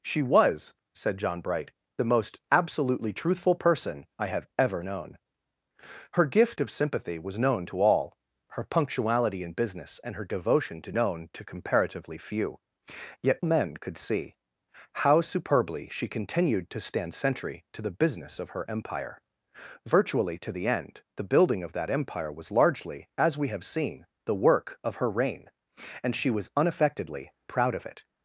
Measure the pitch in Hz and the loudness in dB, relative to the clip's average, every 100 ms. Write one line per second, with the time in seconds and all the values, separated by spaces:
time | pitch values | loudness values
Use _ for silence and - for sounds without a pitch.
0 | - 156 123 175 160 78 - _ _ - | -4 -2 6 6 6 2 -10 _ _ -4
1 | - 98 101 87 - 82 76 _ _ - | -2 0 -2 -2 -2 -4 -4 _ _ -2
2 | 117 120 104 - _ 151 170 - 131 131 | 2 2 2 -12 _ 2 2 -2 0 0
3 | 110 98 165 180 180 180 170 160 - 73 | -2 -2 -2 2 2 4 2 2 -2 -6
4 | 69 - 101 92 - - 127 92 92 95 | -12 -8 -4 -4 -2 2 2 0 -4 -8
5 | 78 - _ _ _ _ _ _ - - | -10 -16 _ _ _ _ _ _ -20 -20
6 | - - 151 208 226 - 127 - 147 117 | -2 2 6 6 4 2 -4 0 0 0
7 | - 82 87 101 135 110 87 90 104 90 | -4 -6 -4 0 2 2 -2 4 4 4
8 | 69 _ _ _ _ - 113 165 143 - | 0 _ _ _ _ -10 0 0 2 0
9 | 110 120 117 95 87 85 117 95 71 - | 0 2 0 -2 -8 -4 -4 -4 -12 -10
10 | 120 104 98 98 92 147 - 82 85 101 | -10 -8 -6 -4 2 2 2 -10 -4 0
11 | 110 82 82 - - 92 - 120 92 90 | 0 -2 -10 -14 -12 -10 0 2 2 -4
12 | 80 80 - 107 92 - _ _ - - | -10 -14 -6 -2 -2 -6 _ _ -20 -16
13 | - - 127 - 165 160 90 76 - 87 | -16 -2 0 0 2 2 0 -4 -8 -8
14 | - 104 71 _ _ _ _ - - - | -2 -2 -4 _ _ _ _ -20 -14 -2
15 | 139 156 165 185 - 139 101 76 - - | 4 4 4 -4 2 2 2 -6 -8 -6
16 | 117 - 104 170 175 104 87 113 - 110 | -6 -4 -2 0 2 0 -2 -8 -4 -4
17 | 85 - 135 131 80 - _ - 104 90 | -4 -4 -2 -2 -6 -10 _ -8 -8 0
18 | 160 98 69 - 85 92 - 110 - 76 | 0 0 -10 -10 -8 -8 -6 -6 -4 -6
19 | 67 - _ _ _ - - - 120 170 | -8 -12 _ _ _ -20 -20 -18 2 2
20 | - 135 92 85 - 92 101 107 - - | 4 0 0 -2 -6 -2 0 -2 -4 -18
21 | _ - 98 139 180 101 85 90 82 135 | _ -10 2 4 4 2 -2 -6 -2 -2
22 | 139 87 78 76 - 104 160 143 - - | -4 -6 -6 -8 0 4 4 2 -8 -10
23 | - - 160 147 143 101 - 160 131 78 | -10 0 0 2 -4 -4 -4 -4 -4 -6
24 | - _ - 98 131 139 - - - 107 | -18 _ -4 2 4 4 0 -6 -6 -2
25 | 123 101 131 80 - _ _ - - - | -2 0 -2 -4 -16 _ _ -20 -16 -6
26 | 123 117 135 107 95 - 165 - 151 - | -4 0 0 0 0 2 2 4 0 2
27 | 80 71 67 _ - - 123 92 - - | -8 -8 -12 _ -6 0 0 0 -8 -16
28 | _ _ | _ _